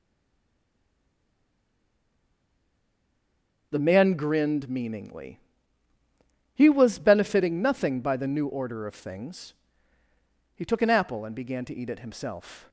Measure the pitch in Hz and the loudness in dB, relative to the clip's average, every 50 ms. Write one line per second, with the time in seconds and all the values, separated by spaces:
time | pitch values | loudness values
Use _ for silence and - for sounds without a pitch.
0 | _ _ _ _ _ _ _ _ _ _ _ _ _ _ _ _ _ _ _ _ | _ _ _ _ _ _ _ _ _ _ _ _ _ _ _ _ _ _ _ _
1 | _ _ _ _ _ _ _ _ _ _ _ _ _ _ _ _ _ _ _ _ | _ _ _ _ _ _ _ _ _ _ _ _ _ _ _ _ _ _ _ _
2 | _ _ _ _ _ _ _ _ _ _ _ _ _ _ _ _ _ _ _ _ | _ _ _ _ _ _ _ _ _ _ _ _ _ _ _ _ _ _ _ _
3 | _ _ _ _ _ _ _ _ _ _ _ _ _ _ 156 143 143 165 180 196 | _ _ _ _ _ _ _ _ _ _ _ _ _ _ -4 0 2 6 6 6
4 | 190 190 185 143 151 151 156 156 151 151 151 147 135 120 127 131 120 113 110 104 | 6 6 2 0 0 0 0 0 0 0 -2 -2 -4 -4 -6 -4 -4 -6 -6 -8
5 | 101 - - 80 69 64 - _ _ _ _ _ _ _ _ _ _ _ _ _ | -10 -12 -14 -14 -14 -14 -16 _ _ _ _ _ _ _ _ _ _ _ _ _
6 | _ _ _ _ _ _ _ _ _ _ _ - 277 311 285 277 254 240 185 - | _ _ _ _ _ _ _ _ _ _ _ 6 6 6 8 8 6 4 4 2
7 | - 214 208 208 196 - - 202 180 175 165 170 208 277 269 - - 156 131 127 | 4 6 6 6 4 2 2 2 2 2 0 0 0 0 0 0 -2 -2 -2 -2
8 | 120 143 135 127 135 135 139 151 147 139 - 135 131 117 117 110 107 104 - - | -2 -2 -2 -2 -2 -2 -2 -2 -4 -4 -4 -6 -6 -6 -6 -8 -8 -8 -10 -12
9 | - 98 92 98 113 151 185 - - - _ _ _ _ _ _ _ _ _ _ | -14 -12 -12 -10 -12 -12 -14 -16 -18 -20 _ _ _ _ _ _ _ _ _ _
10 | _ _ _ _ _ _ _ _ _ _ _ _ 175 - 233 220 233 220 233 214 | _ _ _ _ _ _ _ _ _ _ _ _ -4 -4 0 0 2 2 2 2
11 | 180 - 127 107 107 110 110 127 123 117 131 127 123 - 139 - 123 113 117 95 | 2 -2 -6 -10 -8 -10 -10 -10 -8 -6 -6 -8 -6 -8 -8 -8 -8 -8 -8 -10
12 | 123 117 104 - - 123 95 87 - - - - - - | -10 -14 -12 -8 -8 -8 -8 -10 -14 -16 -20 -20 -20 -20